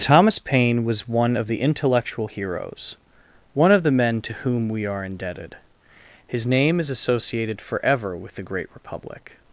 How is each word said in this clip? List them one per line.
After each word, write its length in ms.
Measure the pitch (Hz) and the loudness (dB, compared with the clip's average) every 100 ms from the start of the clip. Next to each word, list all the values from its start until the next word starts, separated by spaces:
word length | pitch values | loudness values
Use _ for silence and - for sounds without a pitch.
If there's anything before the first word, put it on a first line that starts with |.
Thomas 380 | - 151 208 - | 6 6 6 2
Paine 440 | - 131 120 120 | 0 2 4 2
was 240 | 113 110 - | 0 -2 -2
one 300 | 117 120 120 | 0 2 0
of 80 | |
the 160 | 110 117 | -2 0
intellectual 640 | 139 156 139 123 - - | 0 0 2 2 0 -8
heroes 720 | 107 - 98 87 50 - - - _ _ _ _ _ | -8 -6 -6 -6 -8 -12 -14 -16 _ _ _ _ _
one 200 | 135 175 | 2 6
of 100 | 202 | 6
the 80 | 156 | 4
men 300 | 131 120 113 | 4 2 0
to 120 | - 110 | -4 -4
whom 240 | 131 120 110 | -2 0 -2
we 180 | 110 104 | -2 -4
are 160 | 98 | -4
indebted. 540 | 95 92 95 87 80 - _ _ _ - - - | -6 -8 -8 -8 -14 -18 _ _ _ -20 -20 -20
His 220 | _ 120 117 | _ -4 0
name 320 | 127 147 175 | 2 2 2
is 100 | 147 | -2
associated 720 | 131 - 120 - 117 110 104 | -2 0 0 0 -2 -4 -6
forever 560 | - 113 - 135 104 87 | -6 -2 0 0 -2 -8
with 200 | 90 - | -10 -12
the 60 | |
Great 240 | 92 92 - | -6 -6 -8
Republic. 640 | - - - - - - - _ | -14 -12 -12 -12 -16 -18 -20 _